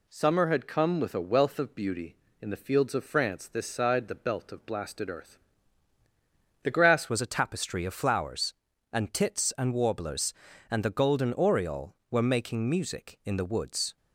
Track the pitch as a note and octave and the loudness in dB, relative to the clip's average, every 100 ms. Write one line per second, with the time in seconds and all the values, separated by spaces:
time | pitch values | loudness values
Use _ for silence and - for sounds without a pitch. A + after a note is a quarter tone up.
0 | _ - D#3 F3 E3 D3+ - - D#3+ F3 | _ 0 2 4 2 0 0 0 2 2
1 | A2+ F#2+ F2 B2 C#3+ - C3 - G2 E2+ | 0 -2 2 4 4 0 -6 -4 -4 -4
2 | E2 _ _ _ A2 G2+ - C3+ C3 C3 | -8 _ _ _ -8 -8 2 2 2 -2
3 | - D3+ A#2 F2+ - A#2 - - A#2+ B2+ | -2 0 0 -4 -6 -6 -6 -2 0 0
4 | G#2 F2+ B2 G2+ - F#2+ - G#2+ G2 - | -2 -6 -4 -4 -8 -16 -8 -8 -8 -8
5 | G2 E2 - - _ _ _ _ _ _ | -8 -8 -14 -20 _ _ _ _ _ _
6 | _ _ _ _ _ _ C#3+ C#3 E3+ D#3+ | _ _ _ _ _ _ -2 6 6 6
7 | - A2+ A#2+ - B2+ A2+ - F#2+ F2+ - | 2 -2 -2 -2 -2 -2 -4 -4 -4 0
8 | C3+ A2 D2 B1 - _ _ _ _ A2+ | 0 0 -2 -6 -6 _ _ _ _ -4
9 | G#2 - G#3 - - - B2+ A#2+ A#2 G2 | -2 0 -2 0 -4 -2 -2 2 2 0
10 | E2 C2+ - - - - - A2+ G#2 F#2+ | -4 -4 -4 -6 -20 -20 -4 -2 0 2
11 | C#3 C#3+ B2+ - F#3 D3+ F2 C#2+ D2+ _ | 2 4 0 2 2 2 0 -6 -10 _
12 | _ A#2+ A#2+ B2 - A#2 A2+ F3 D3+ - | _ 2 2 2 -2 -2 0 0 -2 -8
13 | - - - G2 F2+ G#2+ C#2 - - _ | -12 -12 -4 -2 -2 -2 -4 -4 -6 _
14 | _ | _